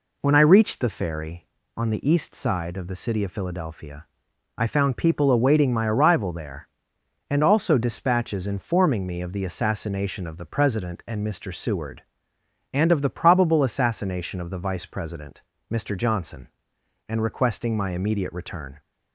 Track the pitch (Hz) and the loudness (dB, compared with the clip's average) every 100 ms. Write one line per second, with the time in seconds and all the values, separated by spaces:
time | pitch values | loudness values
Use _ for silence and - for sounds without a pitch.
0 | _ _ 143 147 151 202 214 - 117 - | _ _ 2 6 8 8 6 0 -4 -2
1 | 87 78 78 85 _ _ _ - 113 110 | -4 -4 -6 -10 _ _ _ -4 -2 0
2 | 143 165 - - 120 92 85 92 90 92 | 2 2 0 -4 -2 -2 -4 -6 -8 -6
3 | - 110 95 - 92 87 82 - 76 71 | -4 -2 -2 -4 -4 -4 -8 -10 -14 -14
4 | - _ _ _ _ - 117 147 143 123 | -18 _ _ _ _ -4 -2 2 0 2
5 | 165 156 143 123 127 151 135 120 113 110 | 0 2 2 4 4 4 4 2 0 4
6 | 160 165 98 82 73 69 - _ _ _ | 4 2 0 -4 -8 -12 -16 _ _ _
7 | _ _ _ 143 156 214 - 135 120 - | _ _ _ 2 4 2 4 2 2 -2
8 | 135 120 113 98 98 98 - 175 180 110 | 0 0 0 -4 -4 -6 0 2 2 2
9 | 92 87 87 98 92 - 110 107 101 98 | -2 -4 -4 -4 -4 -2 -2 0 -2 -2
10 | 98 - 85 82 85 - 143 107 90 87 | -2 -4 -8 -8 -8 0 0 0 -4 -10
11 | - 107 104 98 95 90 - 95 71 64 | -8 -6 -4 -6 -8 -6 -4 -4 -4 -12
12 | _ _ _ _ _ _ _ 139 165 160 | _ _ _ _ _ _ _ 0 2 2
13 | 139 - 170 180 170 160 131 - 123 113 | 0 2 4 6 4 4 2 0 -2 0
14 | 95 92 - 92 87 90 95 92 - 98 | -4 -4 -6 -6 -6 -4 -4 -6 -6 -6
15 | 82 80 73 - _ _ _ 113 - 95 | -6 -8 -12 -18 _ _ _ -6 -4 -2
16 | 117 107 87 69 62 _ _ _ _ _ | 0 0 -4 -12 -16 _ _ _ _ _
17 | - 113 110 - 123 - 120 110 98 87 | -6 -2 -2 0 0 0 -2 -2 -2 -2
18 | 101 101 90 90 - 82 69 71 _ _ | 0 0 -2 -6 -8 -10 -10 -14 _ _
19 | _ | _